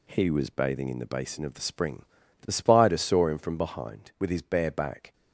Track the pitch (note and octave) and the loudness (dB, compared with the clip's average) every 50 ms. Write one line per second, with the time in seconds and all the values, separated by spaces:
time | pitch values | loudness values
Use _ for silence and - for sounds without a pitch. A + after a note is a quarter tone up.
0 | _ _ - - F#2+ F2 D2+ D2 C2+ - _ - C2+ C2+ C2+ C2 C2+ C2 B1+ B1 | _ _ -2 -2 0 0 0 0 -2 -4 _ -4 -2 -2 -2 -4 -6 -8 -8 -8
1 | A#1 - - C2 C2 - - - D2+ C#2+ - - - - - - F2 D2+ B1+ G1+ | -10 -8 -8 -8 -8 -8 -10 -10 -10 -10 -10 -10 -12 -12 -6 -6 -6 -6 -6 -12
2 | - _ _ _ _ _ _ _ - - - - - - A2+ A#2 A#2 G#2 E2 D#2 | -18 _ _ _ _ _ _ _ -10 -8 -8 0 4 6 8 8 8 6 6 2
3 | - - G2 F2+ E2+ D#2+ D2+ D2+ - E2 E2 D#2+ E2 D#2+ - - A#1+ A1 G#1+ - | 0 2 2 2 4 2 0 -4 -6 -8 -4 -4 -4 -6 -6 -10 -12 -12 -12 -16
4 | - - _ _ G2 E2+ F2+ E2+ - _ F#2+ F2 E2 D#2 C2+ - D2 C#2 G#1 - | -20 -20 _ _ -4 -2 -2 -4 -4 _ -2 0 0 -2 -2 -4 -6 -6 -8 -12
5 | - - _ _ _ _ | -18 -20 _ _ _ _